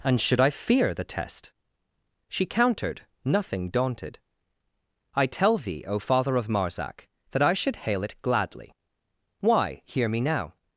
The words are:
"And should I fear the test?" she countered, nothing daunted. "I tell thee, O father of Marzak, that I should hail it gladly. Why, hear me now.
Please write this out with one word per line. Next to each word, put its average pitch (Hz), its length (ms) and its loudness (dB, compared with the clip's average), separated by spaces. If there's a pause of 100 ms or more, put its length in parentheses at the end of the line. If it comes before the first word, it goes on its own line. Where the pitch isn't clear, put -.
"And 127 160 2
should - 200 2
I 131 100 6
fear 160 460 2
the 92 80 -6
test?" - 480 -8 (760)
she - 200 -2
countered, 226 540 0 (220)
nothing 123 460 -2
daunted. 123 480 -2 (960)
"I 139 140 2
tell 208 320 2
thee, 98 260 -6
O 104 140 -2
father 127 400 2
of 113 100 0
Marzak, 92 640 -2 (220)
that 135 120 2
I 160 100 4
should - 320 -2
hail 101 200 0
it 110 180 -8
gladly. 113 520 -2 (680)
Why, 156 460 2
hear 120 220 0
me 113 120 0
now. 123 340 -2 (240)